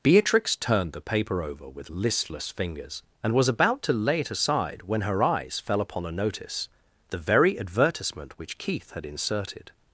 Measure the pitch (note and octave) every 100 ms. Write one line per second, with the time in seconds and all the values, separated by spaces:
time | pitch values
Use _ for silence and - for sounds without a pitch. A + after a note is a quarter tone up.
0 | - F#3 G#3 A3 - - - G#2+ F2 D#2
1 | - G#2+ G#2 F#2 D2+ C#2+ C#2 C2+ C#2 E2+
2 | A2+ - - D2+ - - F2+ D2+ C#2 -
3 | _ _ A2 A#2+ B2+ A#2 F#3 C4+ - A#2+
4 | A2+ E3 C#3 - - D3 D#2+ - F#2 G#2+
5 | G2+ G2 C#3 G#2+ C2 - - G#2 G#2 -
6 | E2+ E2+ G#2+ - - - - _ _ _
7 | _ F2 D#2 A2 F3 - F#2 F#2 D3+ -
8 | - D2+ C#2+ - D#2+ - - F#3 - F2
9 | D2+ D2 - G#2 G2 - - _ _